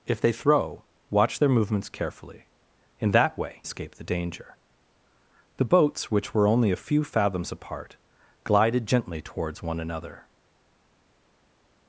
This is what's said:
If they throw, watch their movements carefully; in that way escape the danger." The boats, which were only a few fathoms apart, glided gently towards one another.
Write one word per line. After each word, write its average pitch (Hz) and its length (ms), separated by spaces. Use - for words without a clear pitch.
If 117 140
they 117 120
throw, 113 540
watch 104 300
their 143 100
movements 107 400
carefully; - 580
in 107 140
that 120 260
way - 260
escape - 340
the - 160
danger." 87 480
The 127 80
boats, 151 460
which - 240
were 104 120
only 113 240
a - 160
few 147 160
fathoms 98 480
apart, - 460
glided 113 420
gently 101 380
towards 80 400
one 82 160
another. 80 480